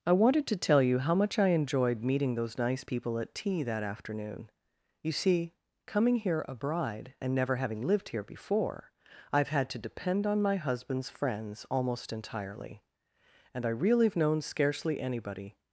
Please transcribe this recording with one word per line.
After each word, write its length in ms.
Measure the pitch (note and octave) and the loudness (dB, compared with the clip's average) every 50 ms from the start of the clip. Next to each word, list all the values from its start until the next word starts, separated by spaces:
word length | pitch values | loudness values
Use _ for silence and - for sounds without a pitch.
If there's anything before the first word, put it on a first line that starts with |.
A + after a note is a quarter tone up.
| _ | _
I 100 | F3 F3+ | 4 4
wanted 340 | F#3 G#3+ B3 C4+ D#4 C#4+ | 6 6 6 6 4 0
to 100 | - A3 | 0 -4
tell 240 | F3+ - - D3+ C#3+ | -2 2 4 6 6
you 160 | C3 B2 B2+ | 6 6 4
how 160 | B2+ C3 D3+ E3+ | 2 2 2 2
much 240 | F#3+ G3+ G3+ - | 2 2 2 2
I 120 | - G3 F#3+ | 2 4 4
enjoyed 520 | F3 D#3+ D3 C3 - C3+ B2+ B2 B2 A2 | 4 4 2 2 2 2 2 2 0 0
meeting 320 | A2+ B2+ C3+ C#3 C#3 C3 A#2+ | 0 0 0 2 0 0 0
those 240 | A#2 A#2 A#2 - | -2 -2 -4 -2
nice 260 | - A#2+ A#2+ C3 B2+ | -2 0 0 0 -2
people 380 | - - B2+ A#2+ - A#2+ A#2 A#2 | -4 -4 -6 -4 -2 -2 -2 -2
at 160 | A2+ - _ | -4 -6 _
tea 280 | - - G3+ F#3+ F3 C#3 | -6 -4 -2 -2 0 -2
that 200 | A#2 A2+ A2 G#2+ | -2 -2 -2 -4
afternoon. 640 | G2+ G#2 - - - G#2+ G#2+ G#2+ G#2+ G#2+ - - A2 _ _ _ _ _ _ _ _ _ _ - | -4 -6 -8 -8 -8 -6 -6 -6 -6 -8 -10 -12 -14 _ _ _ _ _ _ _ _ _ _ -6
You 80 | D#3+ | -4
see, 420 | D3+ - - F#3+ F3+ E3+ E3+ E3+ _ _ _ _ _ _ _ | -4 0 2 2 2 2 0 -6 _ _ _ _ _ _ _
coming 280 | - - G#3 A3+ B3 B3 | -4 0 2 4 4 2
here 280 | A#3 - F#3+ E3 D#3 - | 2 2 0 0 0 -2
a 80 | - C3 | -6 -8
bride 600 | A2+ - C#3+ D#3+ F3 D3+ A#2 G#2 A2 A2+ B2+ - _ | -4 -4 -2 -2 -2 -2 -2 -4 -6 -10 -14 -10 _
and 160 | - C3 C3 | -2 0 2
never 220 | C3 B2+ B2 C3 | 2 2 2 0
having 240 | B2 C3 A2 A2 G#2+ | 0 0 -2 -2 -4
lived 280 | A#2 D#3+ G#3 G3 - - | 0 0 0 0 -2 -4
here 140 | - A2+ G2+ | -6 -6 -6
before, 720 | - - - - - G3 A3 F3 A2 - - - - _ _ _ - - - - - - | -6 -14 -16 -4 -2 0 0 0 -2 -4 -8 -14 -18 _ _ _ -20 -20 -20 -8 0 2
I've 160 | C#3+ C#3+ - | 2 2 2
had 200 | D3+ C#3+ C3+ - | 0 0 0 -2
to 80 | - A#2+ | -6 -8
depend 460 | - A2+ _ - - F#3 F#3 G3+ G3+ | -8 -8 _ -4 -2 0 0 0 0
on 160 | G#3 G#3+ G#3 | 0 0 0
my 140 | G3+ G3 G3 | 0 0 0
husband's 540 | F#3+ D3 C#3 B2+ A#2+ - - C3 C3 C3 - | -2 -2 -2 -4 -4 -4 -4 -4 -4 -4 -8
friends 560 | - - - C3 G#2+ G#2 A2+ G#2 G#2 - - - | -6 -2 -2 -2 -2 -2 -4 -8 -10 -12 -8 -4
almost 440 | C#3 C3 B2+ B2 B2 A#2 - - A#2 | -2 -2 0 0 -2 -4 -6 -8 -8
entirely, 680 | A2 A2 - - G#2+ G2+ F#2+ G2+ G#2 G#2+ A2 A2 G#2 _ _ _ _ _ _ _ _ _ _ _ _ _ _ _ | -8 -8 -6 -6 -6 -6 -6 -8 -10 -12 -12 -14 -16 _ _ _ _ _ _ _ _ _ _ _ _ _ _ _
and 120 | B2+ A#2 | -4 -2
I 40 | A#2 | -2
really've 460 | A2+ A2+ D3+ G#3 A#3+ A#3+ A#3 G#3+ - | 0 2 2 2 4 4 4 2 4
known 260 | F3 D#3 D3+ D#3 D#3 | 2 2 2 2 0
scarcely 600 | C#3+ - - - C#3+ C#3+ C#3+ - - D#3+ D3+ - | -2 -4 0 2 2 2 2 -2 -2 -4 -2 -2
anybody. 560 | - C3 B2+ A#2+ G#2 G#2+ G2 - G2 G2+ - _ _ _ | -2 -4 -4 -4 -4 -6 -8 -8 -10 -12 -14 _ _ _